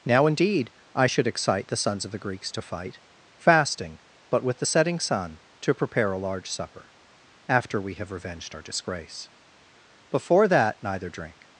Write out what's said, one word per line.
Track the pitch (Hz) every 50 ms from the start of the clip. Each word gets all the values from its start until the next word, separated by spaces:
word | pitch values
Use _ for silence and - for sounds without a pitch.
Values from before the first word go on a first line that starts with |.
| _
Now | 131 120 127 147
indeed | 156 156 - 170 208 202 160 120 - _ _ _ _ _
I | 131 131
should | 123 - - 123 117
excite | - - - - 98 98 101 -
the | 120
sons | - - 110 101 98 95
of | 101
the | 104 98
Greeks | - 104 95 98 - -
to | - 113
fight, | - - - 85 90 92 - - _ _ _ _ _ _ _
fasting, | _ - 175 165 160 147 - - - 92 80 78 - _ _ _ _ _ _
but | - 113 117
with | 127 123 -
the | 143
setting | - - 165 156 170 175 165
sun, | - - 123 101 90 82 78 - _ _ _ _
to | - - 139
prepare | - 147 127 - 131 110 98
a | 95 95
large | 98 95 95 92 90 -
supper, | - - 85 - _ - - - _ _ _ _ _ _ _ _ _ _ _ -
after | 131 123 - - - 107
we | 95 98 92
have | 92 104 95
revenged | 98 87 87 98 87 80 78 -
our | - 78
disgrace. | 76 - - - - - 92 87 80 - - - - - _ _ _ _ _ _ _ _ _ - _ _ - _ _ _
Before | - 135 - - 170 190 214
that | 190 185 147 113 107 - _
neither | - 101 95 92 92 87
drink | 80 - 82 80 80 _ - - _